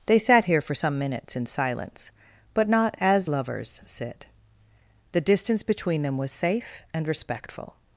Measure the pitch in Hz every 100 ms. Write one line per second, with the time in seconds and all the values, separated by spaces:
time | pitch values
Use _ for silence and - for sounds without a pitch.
0 | - 220 - 240 196 160 - 143 156 139
1 | 139 123 - 127 120 - 131 123 - -
2 | - _ - - _ - 214 226 226 -
3 | 190 196 185 143 127 113 110 - - -
4 | 117 - - _ _ _ _ _ _ _
5 | _ 175 156 196 - 220 - 208 - 160
6 | 143 135 135 - 175 220 - - - 160
7 | 156 156 - 117 - - - _ _